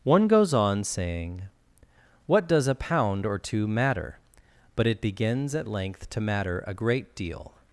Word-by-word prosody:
One 200 +5 +6
goes 215 -4 +6
on 100 -5 +3
saying, 90 -1 -5 0.8
"What 195 +1 +4
does 160 -5 +4
a 135 - +3
pound 115 -10 0
or 105 -2 -1
two 105 +3 -3
matter?" 125 +5 0 0.6
but 115 - +2
it 115 -3 +1
begins 115 +7 -2
at 155 -6 -3
length 95 -2 -7
to 115 - -5
matter 100 -4 -2
a 100 - -7
great 115 +6 -2
deal. 85 -6 -9
110 Hz, 165 wpm, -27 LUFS, 100-135 Hz, 0.8 s, One